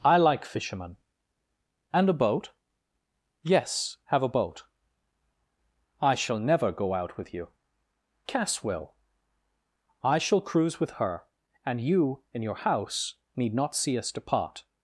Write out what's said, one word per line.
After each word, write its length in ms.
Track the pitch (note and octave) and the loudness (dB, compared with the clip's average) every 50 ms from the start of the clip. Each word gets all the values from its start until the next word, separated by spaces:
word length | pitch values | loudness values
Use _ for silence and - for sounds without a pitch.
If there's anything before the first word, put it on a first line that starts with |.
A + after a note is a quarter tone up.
| - | 6
"I 140 | C#3+ E3+ | 6 6
like 280 | F3 E3+ D#3 C#3+ - - | 8 8 6 4 2 -4
fishermen." 520 | - - A2+ - - A2+ F#2+ F2+ F2 F#2 _ _ _ _ _ _ _ _ _ _ _ _ _ _ _ _ _ _ _ | -8 -8 -6 -6 -6 -8 -8 -10 -12 -14 _ _ _ _ _ _ _ _ _ _ _ _ _ _ _ _ _ _ _
"And 160 | - F3 G3 | 2 2 4
a 60 | F#3+ F3 | 4 4
boat?" 380 | C#3 B2 G#2 A2+ F3+ - - _ _ _ _ _ _ _ _ _ _ _ _ _ _ _ _ _ _ _ | 4 2 2 2 0 -4 -8 _ _ _ _ _ _ _ _ _ _ _ _ _ _ _ _ _ _ _
"Yes, 540 | D#3 F#3 D#3+ - - - - - - - _ _ | 2 2 2 2 0 -6 -6 -6 -8 -10 _ _
have 180 | - D3+ C3+ C3 | 0 0 0 0
a 60 | B2 | 0
boat." 360 | - B2+ G2+ E2+ - - - _ _ _ _ _ _ _ _ _ _ _ _ _ _ _ _ _ _ _ _ _ _ _ _ _ _ _ | 0 0 -2 -2 -6 -14 -20 _ _ _ _ _ _ _ _ _ _ _ _ _ _ _ _ _ _ _ _ _ _ _ _ _ _ _
"I 160 | D3+ C#3 C3 | 2 2 2
shall 240 | - - - A#2+ G#2+ | 2 0 -2 -2 -2
never 320 | A2 C3 E3 E3 B2 G2+ | 2 0 2 2 2 -2
go 220 | E2 - G2+ F#2 F#2+ | 0 -2 -2 -2 -2
out 240 | F#2 F2+ E2+ - | -2 -4 -6 -8
with 160 | - F#2 - - | -12 -12 -10 -8
you." 160 | F2 E2+ - _ _ _ _ _ _ _ _ _ _ _ _ _ _ _ | -10 -10 -10 _ _ _ _ _ _ _ _ _ _ _ _ _ _ _
"Cass 380 | - - C4 G#3 - - - - | -6 -4 -4 -2 -2 -6 -4 -4
will. 320 | A2+ F#2 D#2+ D#2 - _ _ _ _ _ _ _ _ _ _ _ _ _ _ _ _ _ _ _ _ _ _ | -4 -4 -4 -8 -12 _ _ _ _ _ _ _ _ _ _ _ _ _ _ _ _ _ _ _ _ _ _
I 160 | - B2+ D3 | 0 0 0
shall 220 | D#3+ - - G#3 F#3+ | 2 2 2 2 0
cruise 400 | F#3+ - - E3 D#3+ E3 D#3 - | 0 2 2 2 2 2 0 -2
with 120 | E3 - | -4 -4
her, 340 | - - A2+ F#2+ F2 E2 - _ _ _ _ _ _ _ _ | -2 -4 -2 -2 -2 -6 -12 _ _ _ _ _ _ _ _
and 160 | C3+ A#2+ A#2+ | -6 -4 -2
you, 420 | A#2 C#3+ F#3+ F#3 D#3 C3 C3+ - _ _ - | 0 2 2 4 2 2 0 -6 _ _ -8
in 80 | A#2+ | -4
your 140 | A2+ G#2+ F#2+ | -4 -4 -4
house, 600 | - - G#3+ E3 A2+ G2 - - - - - - _ _ _ _ | -2 0 0 0 0 -2 -4 -6 -8 -8 -8 -10 _ _ _ _
need 180 | B2+ B2 A2 G#2+ | -4 -2 -2 0
not 220 | B2 C#3+ D3 - | -2 -2 -2 -4
see 220 | - - D3 B2+ | -4 -2 -2 -2
us 160 | A#2 - - - | -2 -4 -6 -10
depart. 500 | - _ - C#3 A2+ E2+ - _ - - _ _ _ | -10 _ -2 -2 -2 -2 -4 _ -18 -20 _ _ _